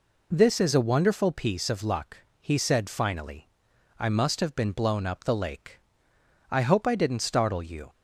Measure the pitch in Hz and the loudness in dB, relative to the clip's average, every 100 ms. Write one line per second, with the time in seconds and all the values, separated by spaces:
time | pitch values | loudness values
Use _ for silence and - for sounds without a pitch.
0 | _ _ _ 160 226 - 170 131 113 127 | _ _ _ 4 4 4 2 4 4 2
1 | 185 202 190 - 120 90 - 107 107 87 | 2 2 -2 0 -4 -2 -4 -4 -2 -4
2 | - - _ _ - 143 - 131 98 - | -6 -20 _ _ -4 -2 2 0 0 -2
3 | 110 87 73 73 _ _ _ _ _ _ | -2 -2 -10 -14 _ _ _ _ _ _
4 | 113 107 139 - 165 - 107 98 113 107 | 0 2 0 0 -4 -2 -2 0 0 0
5 | 95 90 - 110 87 71 - - _ _ | -4 -4 -2 -2 -2 -8 -18 -20 _ _
6 | _ _ _ _ _ 135 123 202 247 226 | _ _ _ _ _ -2 2 2 2 0
7 | 156 117 - 127 113 92 85 80 67 _ | 0 -2 0 0 0 -2 -6 -12 -14 _